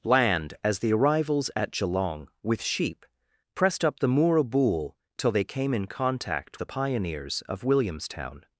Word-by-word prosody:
Land, 110 - +3
as 105 -2 +1
the 110 0 +1
arrivals 145 +3 +3
at 105 -1 -1
Geelong, 90 -6 -2
with 115 -1 -1
sheep, - - -2 0.5
pressed 185 -3 +2
up 155 - +1
the 135 - +2
Moorabool 135 - +3 0.2
till 120 - +2
they 105 -2 +2
came 135 +3 -2
in 100 -4 -2
contact 130 +7 -3
the - - -6
pioneers 95 - -3
of 95 +3 -6
Williamstown. 125 - -1
115 Hz, 145 wpm, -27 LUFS, 95-135 Hz, 0.5 s, Land